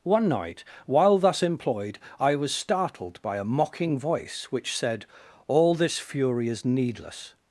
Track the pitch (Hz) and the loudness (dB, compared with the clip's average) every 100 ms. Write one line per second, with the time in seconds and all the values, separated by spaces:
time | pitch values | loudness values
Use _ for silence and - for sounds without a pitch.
0 | 170 220 208 113 85 - - - - 135 | 2 2 2 0 -4 -12 -18 -18 0 4
1 | 196 196 185 - 180 165 151 110 104 107 | 6 6 4 2 -2 0 -2 -4 -6 -10
2 | - - 139 143 143 - - 190 175 - | -18 0 2 2 -2 -4 -2 0 0 -4
3 | 90 - 107 101 101 135 151 - 170 139 | -12 -8 -6 -4 -2 0 0 -2 -2 -2
4 | 143 170 - - - 127 - - 123 113 | -2 -4 -4 -12 -6 -6 -4 -4 -4 -4
5 | - - - - - 143 170 165 165 - | -10 -20 -20 -18 0 4 4 4 0 -2
6 | - 143 131 120 117 113 127 131 123 107 | -6 -2 0 0 -2 -2 0 0 0 -4
7 | - - - _ _ | -14 -16 -18 _ _